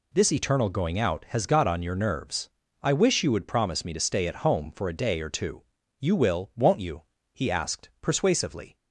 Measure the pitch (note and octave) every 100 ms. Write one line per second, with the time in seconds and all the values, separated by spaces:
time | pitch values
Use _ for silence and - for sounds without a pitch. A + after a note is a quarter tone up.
0 | _ D#3+ G#3+ - - C#3 G#2+ F#2+ E2+ F2+
1 | A2 D#2 - A#2 F#2+ D3+ G#2+ E2+ E2+ F#2
2 | G#2+ D2 C2+ - - _ _ _ C3+ C#3+
3 | A#3+ - D#3+ G#2+ - A#2+ G#2 D#2 F2+ E2
4 | - G#2+ F2 - D#3 G#2 C#2+ - F#2+ E2
5 | B2 E2 D#2 - F2+ - _ _ _ _
6 | C#3 G3+ A2 F2 F#2+ - C3+ G3 F2 D2
7 | _ _ _ _ B2 F2 D#2 - - _
8 | - D3 F#3+ F3 E2+ E2 G2 _ _